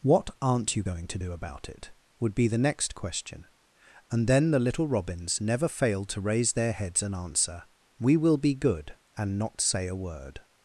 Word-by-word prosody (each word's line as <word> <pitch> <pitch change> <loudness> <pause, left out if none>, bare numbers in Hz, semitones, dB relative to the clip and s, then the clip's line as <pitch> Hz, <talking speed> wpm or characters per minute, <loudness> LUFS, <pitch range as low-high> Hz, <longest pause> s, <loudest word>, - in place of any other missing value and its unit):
"What - - +4
aren't 125 -4 +1
you 105 - -1
going 90 -3 -6
to 105 - -6
do 90 -2 -6
about 85 - -11
it?" - - -17 0.3
would 115 -4 -1
be 120 +3 +3
the 115 +1 -1
next 145 +4 +1
question. - - -7 0.6
And 115 0 0
then 135 +5 +6
the 140 -4 +4
little 125 +6 0
Robins 90 -8 -2
never 120 +10 0
failed 100 -10 -1
to 100 - -4
raise 110 +3 +2
their 115 0 0
heads 95 -4 0
and 100 -1 -5
answer, 90 -5 0 0.3
"We 135 +7 +5
will 160 -2 +4
be 145 0 +2
good 130 - -1 0.2
and 100 -2 -3
not 110 +1 -5
say 90 -1 +2
a 95 - -6
word." 75 -8 -11
110 Hz, 195 wpm, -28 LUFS, 95-130 Hz, 0.6 s, then